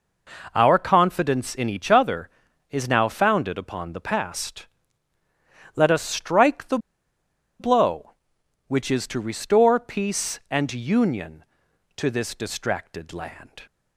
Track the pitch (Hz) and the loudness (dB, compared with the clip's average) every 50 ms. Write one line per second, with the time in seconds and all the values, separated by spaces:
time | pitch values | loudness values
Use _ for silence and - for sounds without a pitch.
0 | _ _ _ _ _ - - - - - _ 110 117 131 170 185 - - 196 180 | _ _ _ _ _ -20 -20 -20 -20 -6 _ 4 6 6 6 4 4 4 4 4
1 | 175 180 - - 170 143 135 127 123 - - 131 123 113 101 95 - - 208 247 | 4 4 0 -2 -2 0 0 -2 -2 -6 -6 -4 -4 -4 -4 -6 2 4 4 4
2 | 262 160 92 85 85 _ _ _ _ _ _ _ _ _ - 139 123 123 131 113 | 4 2 -4 -6 -8 _ _ _ _ _ _ _ _ _ -6 -6 -2 2 4 4
3 | 113 110 - - 202 214 220 180 113 95 87 - 92 - - 92 85 85 82 92 | 4 2 2 2 2 2 2 2 -2 -4 -6 -8 -10 -8 -10 -8 -8 -8 -10 -10
4 | _ - - 208 131 87 - - - - _ - - _ _ _ _ _ _ _ | _ -4 -4 -4 -4 -6 -8 -10 -10 -10 _ -18 -20 _ _ _ _ _ _ _
5 | _ _ _ _ _ _ _ _ _ _ _ - - - _ - 156 156 165 156 | _ _ _ _ _ _ _ _ _ _ _ -20 -20 -14 _ 2 4 4 4 0
6 | - - - - - - 165 190 240 294 - - - _ 262 233 - _ _ _ | 0 -6 -8 -10 -6 0 4 4 4 4 2 -4 -6 _ -4 -6 -6 _ _ _
7 | _ _ _ _ _ _ _ _ _ _ _ _ - 240 247 240 175 98 85 76 | _ _ _ _ _ _ _ _ _ _ _ _ 0 2 2 4 4 2 -2 -6
8 | - - _ _ _ _ _ _ _ _ _ _ _ _ 135 135 - - 135 123 | -14 -20 _ _ _ _ _ _ _ _ _ _ _ _ -4 -4 0 0 -2 -2
9 | - - - 127 104 113 110 - - - 208 214 233 233 233 240 240 - - 208 | -2 -4 -8 -6 -6 -6 -10 -10 -4 2 4 6 6 6 4 2 -4 -6 -6 -4
10 | 196 202 196 - - - - - _ _ 131 143 143 135 123 120 117 135 202 240 | -4 -4 -4 -4 -6 -6 -10 -12 _ _ -2 -2 -2 -2 -6 -8 -4 0 0 2
11 | 240 185 127 101 82 82 78 78 _ _ _ _ _ _ _ _ _ _ _ - | 2 0 -2 -4 -8 -12 -16 -20 _ _ _ _ _ _ _ _ _ _ _ -4
12 | - 139 117 120 113 - - - 113 101 - - - 117 101 87 _ _ - 85 | -4 -2 -2 -2 -6 -6 -8 -10 -8 -8 -8 -6 -4 -4 -4 -4 _ _ -16 -16
13 | 82 - - 85 82 82 - - - - _ - - _ _ _ _ _ _ | -14 -12 -12 -12 -12 -12 -16 -18 -20 -20 _ -20 -20 _ _ _ _ _ _